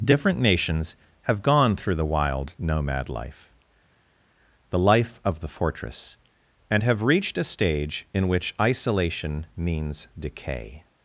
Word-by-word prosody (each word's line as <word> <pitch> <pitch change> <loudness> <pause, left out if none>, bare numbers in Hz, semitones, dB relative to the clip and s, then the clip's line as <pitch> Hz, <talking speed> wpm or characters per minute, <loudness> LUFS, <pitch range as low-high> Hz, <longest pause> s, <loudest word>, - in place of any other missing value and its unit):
Different 145 - +4
nations 85 -8 +3 0.3
have 105 -3 0
gone 140 -6 +6
through 95 - -2
the 80 -2 -1
wild, 75 0 -1
nomad 75 -5 -2
life, - - -10 1.2
the 90 - -1
life 115 +5 +4
of 85 -6 -2
the - - -9
fortress, - - -5 0.5
and 105 0 +3
have 120 -2 +2
reached 170 - +3
a - - 0
stage 75 - -1
in 95 -1 +1
which 90 -1 0
isolation 90 -9 +1
means 80 -3 -4
decay. - - -9
90 Hz, 130 wpm, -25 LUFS, 80-115 Hz, 1.2 s, gone